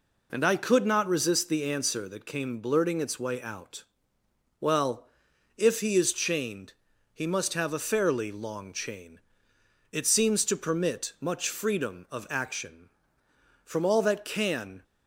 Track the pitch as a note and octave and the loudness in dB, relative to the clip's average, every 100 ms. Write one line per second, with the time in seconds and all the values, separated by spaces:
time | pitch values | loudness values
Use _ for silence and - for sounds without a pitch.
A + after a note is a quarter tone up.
0 | _ _ _ B2+ D#3+ G3 - B3 G#3 G#3+ | _ _ _ 0 2 2 4 4 6 2
1 | G3 E3+ D#3 E3+ - D#3 C#3+ C#3+ C3 A#2 | 2 2 2 2 0 -2 0 -2 -2 -4
2 | G2 G2+ - C#3+ C3 A#2 A#2 D3 E3+ E3 | -6 -12 -8 -6 -4 -4 0 2 2 0
3 | C#3 - B2 B2 A#2 G2+ F2 - - _ | -4 -4 -4 -4 -6 -10 -14 -18 -20 _
4 | _ _ _ _ _ _ D3 D#3 C#3 A#2 | _ _ _ _ _ _ 2 2 2 -2
5 | - _ _ _ _ - G#3+ A3 G#3+ F#3+ | -12 _ _ _ _ 2 2 4 2 4
6 | E3 - - E3 A#2+ G2+ F#2+ _ _ _ | 4 0 -2 -2 -2 -8 -14 _ _ _
7 | _ - D#3+ F#3 - E3 D#3+ D3+ - A3 | _ -6 -2 0 0 -2 -2 -2 0 2
8 | F#3 B2+ G#2+ G2+ A2 G#2 F#2+ F2+ - G2+ | 2 2 -2 -6 -8 -8 -10 -8 -8 -10
9 | E2+ E2 _ _ _ _ _ _ _ D#3 | -16 -20 _ _ _ _ _ _ _ -4
10 | D3 - A3 G#3 - G3 D#3+ E3 F3 A2+ | 2 4 4 2 0 -2 0 0 0 -2
11 | - - D3 E3+ - - G#3+ G3+ B2 F2+ | -8 -6 -4 -2 -4 -2 -2 0 -2 -6
12 | F2+ B2+ - C#3+ B2+ - E2+ E2 F2+ _ | -10 -12 -4 -4 -4 -8 -10 -16 -20 _
13 | _ _ _ _ _ _ - E3 F3+ A3 | _ _ _ _ _ _ -6 0 4 4
14 | G#3 G3+ - - G#3 C#3 G2+ F#2+ _ _ | 4 0 -4 -2 0 0 -6 -14 _ _